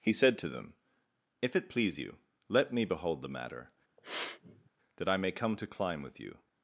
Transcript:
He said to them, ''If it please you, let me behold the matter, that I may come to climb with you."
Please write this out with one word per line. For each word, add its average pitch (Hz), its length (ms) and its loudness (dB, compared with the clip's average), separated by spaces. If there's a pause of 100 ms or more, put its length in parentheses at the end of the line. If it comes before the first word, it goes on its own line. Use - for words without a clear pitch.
He 110 100 4
said 123 260 6
to 85 100 -4
them, 64 240 -10 (680)
''If 127 120 -2
it - 140 0
please 95 300 2
you, 57 180 -10 (300)
let 120 260 2
me 120 120 2
behold 82 360 -2
the 67 140 -8
matter, 62 360 -8 (1200)
that 87 140 -2
I 95 80 6
may 95 160 0
come 110 240 0
to 101 100 -6
climb 85 360 -4
with - 180 -14
you." 50 180 -14 (240)